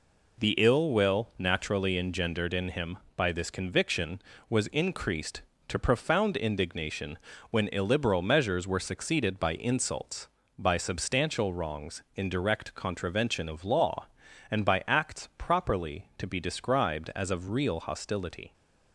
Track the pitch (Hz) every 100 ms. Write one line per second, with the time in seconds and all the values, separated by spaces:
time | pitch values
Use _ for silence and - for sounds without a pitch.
0 | _ _ _ - 107 - 113 139 165 113
1 | 98 98 117 - 92 95 - 101 95 90
2 | 92 90 87 82 87 90 90 87 85 87
3 | - - 90 85 85 - 92 127 190 -
4 | 78 90 - - _ 107 104 147 185 -
5 | - 82 - - - _ - - - 120
6 | - 170 214 165 110 98 90 87 78 -
7 | 73 - - - - 113 104 98 98 143
8 | 120 92 95 151 117 90 92 92 - -
9 | - 165 107 95 82 82 120 127 - 71
10 | - - - _ _ - 95 87 - 87
11 | - 127 156 - 101 87 80 73 76 -
12 | _ - 95 90 95 107 - - 95 85
13 | 92 98 117 - 80 80 92 147 117 -
14 | - _ - - - 107 101 95 - 143
15 | 156 - - - - 180 - 98 82 76
16 | - - 92 92 87 - - 135 101 78
17 | 80 - 95 90 92 117 139 80 - -
18 | - 104 87 - - _ _ _ _